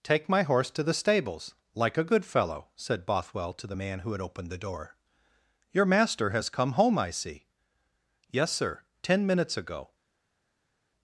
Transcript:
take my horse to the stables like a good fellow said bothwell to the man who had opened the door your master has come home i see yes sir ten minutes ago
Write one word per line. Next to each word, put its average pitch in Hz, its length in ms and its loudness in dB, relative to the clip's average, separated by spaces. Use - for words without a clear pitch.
take 156 240 0
my 190 140 4
horse 135 300 2
to 156 120 -4
the 156 120 0
stables 143 580 0
like 113 220 2
a 160 60 0
good 196 220 2
fellow 85 500 0
said 98 300 -4
bothwell 92 480 -2
to - 140 -12
the 98 80 -8
man 95 260 -4
who 107 140 -6
had 95 80 -4
opened 87 280 -8
the 90 80 -8
door 90 380 -10
your 196 140 4
master 185 440 2
has 110 200 0
come 143 240 0
home 208 240 4
i 92 120 -2
see 80 380 -10
yes 135 220 0
sir - 340 -4
ten 196 240 2
minutes 180 320 0
ago 82 320 -10